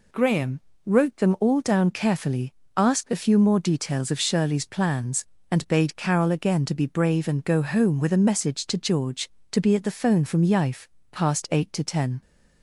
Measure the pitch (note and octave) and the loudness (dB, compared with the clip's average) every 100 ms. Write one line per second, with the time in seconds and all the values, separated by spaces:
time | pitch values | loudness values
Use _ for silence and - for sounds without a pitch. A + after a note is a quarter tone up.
0 | _ - B3+ F#3+ C3 C3 - - - G#3+ | _ -2 0 0 -2 -6 -14 -16 0 2
1 | C#4+ - F#3+ F#3+ A3 C#4 C4 G3 F#3 - | 2 0 0 2 2 0 2 2 2 0
2 | A3 F3+ D3 B2+ B2+ _ - - G#3+ C4 | -2 0 -2 -4 -6 _ -8 0 2 0
3 | - F3+ - G#3+ G#3 G#3 F3 D#3 - C3+ | -4 -4 2 4 4 2 0 -2 -2 -4
4 | C3 D3 - E3+ D#3 D3 - - F#3 C3+ | -2 -4 -2 0 0 -2 -4 -2 -2 -2
5 | A#2+ C3 - - - E3+ - D#3+ D#3+ - | -4 -6 -10 -20 -4 -4 0 0 0 -2
6 | - F3 E3+ F3 G3 F3 C#3 D3 C#3+ E3 | -2 0 2 0 0 0 -2 -2 -2 0
7 | E3 D#3+ D#3 C#3+ - D#3+ C#3+ G3 A3 C#3+ | 0 0 -2 -4 0 0 0 0 2 2
8 | D#3 F#3 G3+ G#3 D3+ C#3 - F#3 - E3 | 0 2 2 2 -2 -6 -6 -6 -2 -2
9 | C3 B2+ - - - G#3+ G#3 G3+ G3+ - | -2 -6 -12 -14 -4 0 2 0 -2 -2
10 | B3 G3+ C#3+ E3 E3+ G3+ C#3 B2+ - - | 0 2 2 0 2 2 0 -4 -16 -20
11 | _ - D#3+ D3+ - D3+ D#3+ - D3+ D#3+ | _ -4 -2 -2 -2 -2 -2 -6 -4 -2
12 | B2+ B2+ _ _ _ _ | -4 -6 _ _ _ _